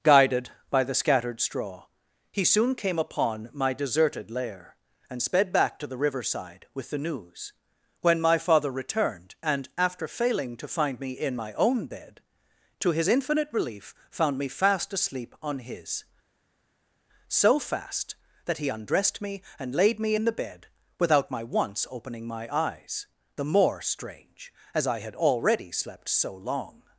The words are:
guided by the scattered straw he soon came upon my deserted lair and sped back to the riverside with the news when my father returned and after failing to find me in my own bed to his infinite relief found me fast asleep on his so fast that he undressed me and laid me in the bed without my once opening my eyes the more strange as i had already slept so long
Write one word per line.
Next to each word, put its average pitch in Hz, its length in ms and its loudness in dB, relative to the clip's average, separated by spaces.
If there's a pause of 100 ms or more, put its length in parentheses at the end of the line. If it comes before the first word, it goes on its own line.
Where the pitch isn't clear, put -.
guided 135 460 6 (220)
by 131 120 4
the 131 120 -2
scattered 120 440 2
straw 98 440 -4 (480)
he 196 120 -2
soon 233 300 4
came 190 240 -2
upon 117 560 -2
my 135 180 0
deserted 131 600 0
lair 113 440 -6 (360)
and 127 100 -6
sped 180 320 0
back 160 260 2
to - 80 -8
the 123 120 -8
riverside 120 640 -2 (100)
with 131 160 -6
the 147 80 -2
news 139 540 -8 (480)
when 170 180 4
my 165 200 4
father 151 320 4
returned 123 720 -4
and 139 340 -2
after 180 320 0
failing 165 480 -2
to 139 120 -10
find 139 320 0
me 135 100 -6
in 131 260 -4
my 110 200 -6
own 214 340 2
bed - 320 -12 (580)
to 170 140 2
his 160 160 2
infinite 285 420 2
relief 131 420 -4 (160)
found 143 300 0
me 139 100 -2
fast 190 460 0
asleep 131 480 -4
on 147 160 -4
his 110 460 -10 (1200)
so 254 320 4
fast - 560 -6 (300)
that 170 140 -2
he 147 100 -2
undressed 117 520 -2
me 196 220 -8 (160)
and 127 160 -6
laid 202 240 4
me 214 160 0
in 214 120 0
the 226 140 0
bed 101 280 -8 (320)
without 151 320 4
my 117 120 -4
once 123 460 -2
opening 117 380 -10
my 113 280 -6
eyes 143 520 -4 (300)
the 143 80 -2
more 147 360 2
strange - 720 -10 (220)
as 143 120 0
i 117 120 -2
had 104 160 -10
already 135 560 2
slept - 380 -8
so 101 280 -2
long 113 460 -6 (160)